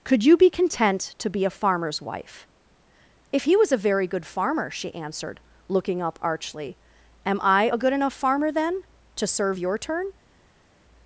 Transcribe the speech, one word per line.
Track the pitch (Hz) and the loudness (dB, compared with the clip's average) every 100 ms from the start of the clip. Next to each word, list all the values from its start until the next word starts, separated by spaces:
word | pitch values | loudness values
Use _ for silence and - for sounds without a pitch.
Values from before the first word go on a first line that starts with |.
"Could | - 262 | 2 4
you | 233 330 | 6 8
be | 370 | 6
content | - 359 - 214 190 - - | 6 0 2 2 0 -6 -8
to | 208 | -6
be | 196 | -2
a | 185 | -2
farmer's | - 202 175 165 147 | 0 0 0 -2 -6
wife?" | 139 101 - - - _ _ _ _ _ _ _ _ | -8 -10 -12 -20 -20 _ _ _ _ _ _ _ _
"If | 277 | -2
he | 285 | 2
was | 392 440 | 4 4
a | 240 | 2
very | 202 196 185 | 2 0 0
good | 185 | -4
farmer," | 160 - 208 311 147 | -6 -4 -2 -2 -4
she | - 180 | -8 -10
answered, | 170 156 - 160 - _ _ - | -10 -12 -10 -12 -12 _ _ -4
looking | 190 185 180 | -2 -2 -4
up | 170 - | -4 -4
archly. | 170 160 - 151 151 - _ _ _ _ | -4 -4 -8 -10 -12 -12 _ _ _ _
"Am | 196 202 | -4 0
I | 196 190 226 | 2 4 2
a | 233 | 2
good | 262 | 0
enough | 277 277 | 0 -2
farmer, | - 262 277 302 | -2 -2 0 0
then, | 302 320 381 - _ _ - | 0 -2 -4 -10 _ _ -6
to | 208 | -4
serve | - 196 185 | -2 -2 -2
your | 180 208 | -4 -4
turn?" | - 330 392 - _ _ _ _ _ _ _ _ | -4 -6 -6 -12 _ _ _ _ _ _ _ _